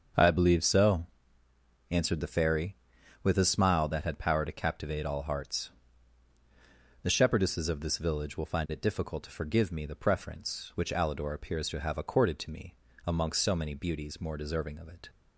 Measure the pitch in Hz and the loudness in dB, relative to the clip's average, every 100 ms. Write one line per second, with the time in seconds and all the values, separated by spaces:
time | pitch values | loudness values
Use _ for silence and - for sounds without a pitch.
0 | _ - 87 85 87 85 - 95 107 87 | _ 6 6 8 6 6 4 6 6 4
1 | 82 _ _ _ _ _ _ _ _ 87 | -4 _ _ _ _ _ _ _ _ -2
2 | 80 82 73 - 80 78 87 - _ _ | 0 -2 -2 0 2 2 -2 -10 _ _
3 | - - 98 92 90 - 95 85 78 78 | -20 -2 2 4 4 4 4 4 2 0
4 | 82 78 - 78 76 - 82 - 76 76 | -4 -2 0 0 0 -2 -4 -4 -6 -4
5 | 73 71 71 71 69 - - - _ _ | -4 -4 -4 -4 -4 -10 -10 -18 _ _
6 | _ _ _ _ _ _ - - _ - | _ _ _ _ _ _ -20 -20 _ -6
7 | - - 127 110 92 - 80 76 78 - | -2 2 4 4 2 0 -4 -4 -4 -2
8 | 85 76 73 - 78 82 78 76 107 - | -2 -2 -4 -6 -4 -2 -2 -2 -2 -2
9 | 87 80 - - 78 110 104 80 76 73 | -6 -6 -10 -8 0 0 0 -4 -8 -2
10 | - 92 - 80 - - - - 87 - | 0 0 -2 -12 -10 -10 -10 -6 -2 0
11 | 80 73 73 73 - 82 76 78 78 76 | 0 -2 -6 -6 -4 -4 -4 -4 -4 -4
12 | - 131 107 76 - 78 - _ _ - | -2 2 2 0 -10 -12 -14 _ _ -8
13 | - 82 80 - - 87 78 71 87 76 | -2 0 0 0 0 0 -2 -4 -4 -4
14 | 73 - 80 78 76 80 76 76 80 - | -6 -8 -8 -6 -4 -4 -4 -10 -14 -18
15 | - _ _ | -20 _ _